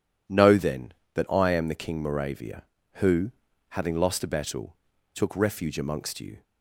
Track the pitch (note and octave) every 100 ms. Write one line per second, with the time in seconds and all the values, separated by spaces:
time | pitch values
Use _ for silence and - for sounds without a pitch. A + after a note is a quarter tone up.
0 | _ _ _ G2 G2+ G#2 E2 C2 A#1 -
1 | _ - D#2+ F#2+ F#2 E2+ E2 D#2 - D#2+
2 | D2+ D2 C#2+ C#2 A1+ G1+ _ _ _ -
3 | G2 E2+ G#2 _ _ _ _ - E2 E2
4 | F2+ - E2+ D#2 D2 B1+ A1 _ _ _
5 | _ - G2+ F2+ G#2 - D#2+ D2 C#2+ D2+
6 | - - G1+ - _ _